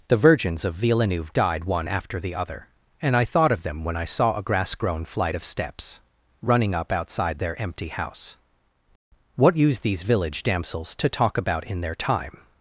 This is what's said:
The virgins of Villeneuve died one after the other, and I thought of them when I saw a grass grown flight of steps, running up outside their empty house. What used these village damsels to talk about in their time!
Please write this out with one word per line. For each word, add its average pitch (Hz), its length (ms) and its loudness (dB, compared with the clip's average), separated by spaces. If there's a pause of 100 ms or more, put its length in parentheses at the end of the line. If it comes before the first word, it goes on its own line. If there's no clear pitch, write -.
The 120 100 4
virgins 113 480 4
of 87 100 -2
Villeneuve 101 580 2
died 85 320 0
one 87 220 -2
after 90 340 -4
the 87 140 -6
other, 85 340 -8 (340)
and 131 140 2
I 120 80 4
thought 160 280 2
of 92 100 -2
them 80 220 -6
when 82 120 -2
I 82 100 -4
saw 117 320 0
a 104 60 -6
grass 95 320 0
grown 82 300 -2
flight 87 320 -2
of 85 80 -4
steps, - 580 -6 (400)
running 117 320 2
up 85 200 -2
outside 85 460 -2
their 85 220 -4
empty 87 280 -6
house. - 480 -8 (1000)
What 160 220 6
used 147 260 4
these 95 200 0
village 95 400 0
damsels 87 520 -2
to - 140 0
talk - 280 0
about 85 280 -2
in 90 160 -6
their 82 140 -4
time! - 440 -4 (220)